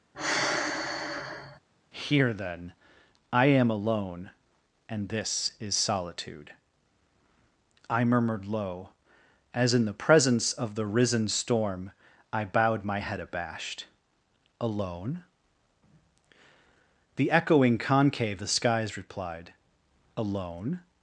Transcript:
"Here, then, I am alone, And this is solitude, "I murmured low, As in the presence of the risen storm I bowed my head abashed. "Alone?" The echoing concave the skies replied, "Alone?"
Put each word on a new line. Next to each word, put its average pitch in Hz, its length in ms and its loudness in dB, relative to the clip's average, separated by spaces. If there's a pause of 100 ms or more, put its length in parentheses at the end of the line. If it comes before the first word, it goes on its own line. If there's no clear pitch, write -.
(1900)
"Here, 139 380 2
then, 90 400 -8 (580)
I 123 160 6
am 131 220 6
alone, 101 600 -2 (580)
And 104 220 -6
this - 480 -4
is 104 180 -4
solitude, 87 760 -4 (1300)
"I 120 160 0
murmured 117 440 2
low, 95 460 -6 (600)
As 123 220 2
in 120 100 4
the 104 80 -2
presence 131 600 4
of 110 200 -6
the 107 120 -4
risen 113 420 2
storm 98 600 -2 (420)
I 107 140 -2
bowed 113 360 2
my 101 180 -4
head 98 200 -6
abashed. 82 640 -8 (760)
"Alone?" 104 680 -4 (1900)
The 139 140 2
echoing 147 460 6
concave 127 640 2
the 98 80 -6
skies 113 500 0
replied, 87 560 -10 (640)
"Alone?" 101 640 -4 (240)